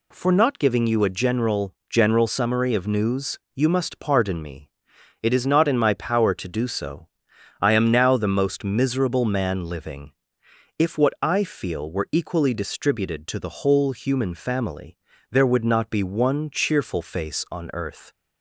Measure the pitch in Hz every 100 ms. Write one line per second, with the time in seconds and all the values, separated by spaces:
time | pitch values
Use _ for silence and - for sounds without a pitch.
0 | _ - 185 180 247 - 135 120 117 113
1 | 98 92 123 123 113 104 98 _ _ 117
2 | 107 113 113 - 120 123 127 107 95 104
3 | 110 131 139 - _ - 156 180 - -
4 | - 139 101 85 76 69 73 _ _ _
5 | _ _ 113 123 127 147 151 127 113 101
6 | - 120 110 92 90 104 120 - 71 73
7 | - _ _ _ - _ 104 110 113 120
8 | 127 127 104 98 98 - 98 107 131 123
9 | 131 127 117 98 92 95 85 85 78 69
10 | 76 _ _ _ _ _ _ - 160 -
11 | 143 - 151 190 196 - 90 78 76 90
12 | - 170 - 160 139 107 101 - 143 113
13 | 90 78 78 104 87 - 143 143 139 127
14 | - 135 98 85 - 127 107 73 90 _
15 | _ _ _ 127 131 123 113 113 110 107
16 | 95 101 127 147 151 - - 151 - 90
17 | - 90 78 - - 85 85 85 80 -
18 | - _ _ _